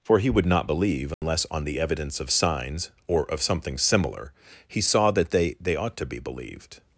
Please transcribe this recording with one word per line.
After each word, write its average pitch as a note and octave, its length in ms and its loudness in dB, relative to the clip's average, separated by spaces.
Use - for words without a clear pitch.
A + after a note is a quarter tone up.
For A2+ 160 6
he A#2+ 120 2
would G2+ 160 4
not F2+ 220 2
believe D2+ 440 0
unless, D#2+ 400 -2
on D#2 140 -4
the C#2+ 160 -4
evidence D#2 400 -4
of - 100 -6
signs, D2+ 600 -2
or E2 240 2
of D2+ 120 -4
something C#2+ 340 -2
similar, B1+ 560 0
he - 140 -4
saw G#2+ 300 4
that F#2+ 200 0
they - 280 2
they F2 160 -2
ought G#2 220 -4
to C#2 100 -6
be B1 140 -10
believed. B1 600 -14